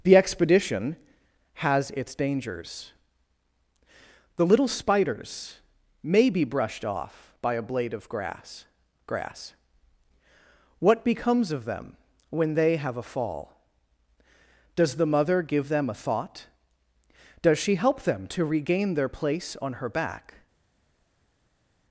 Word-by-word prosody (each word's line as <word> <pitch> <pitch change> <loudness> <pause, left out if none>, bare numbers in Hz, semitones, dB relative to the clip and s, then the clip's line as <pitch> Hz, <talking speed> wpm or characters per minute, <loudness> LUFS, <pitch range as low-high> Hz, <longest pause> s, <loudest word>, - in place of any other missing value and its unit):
The 190 +1 +10
expedition 180 -3 +4 0.6
has 140 -1 +1
its 130 -1 -7
dangers. 130 - -5 1.4
The 170 - +4
little 225 +8 +6
Spiders 200 -5 -1 0.4
may 215 - +5
be 170 -9 +1
brushed 130 -6 -3
off - - -8
by 120 0 0
a 115 - -3
blade 120 0 -3
of - - -9
grass - - -8 0.4
grass. - - -8 1.2
What 225 +5 +5
becomes 240 -3 +2
of 130 -6 -5
them 115 - -8 0.3
when 155 0 0
they 160 +1 +4
have 130 -6 -5
a 120 - -6
fall? - - -7 1.2
Does 165 -6 +3
the 165 0 +2
mother 150 +5 +3
give 145 -3 -1
them 150 -4 0
a - - -7
thought? - - -5 1.0
Does 160 -3 +6
she 200 +7 +2
help 270 - +1
them 95 -1 -2
to 170 -3 -1
regain 175 +6 0
their 135 -4 0
place 150 +5 -4
on 135 -2 -4
her - - -7
back? - - -6
155 Hz, 125 wpm, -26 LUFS, 135-185 Hz, 1.4 s, The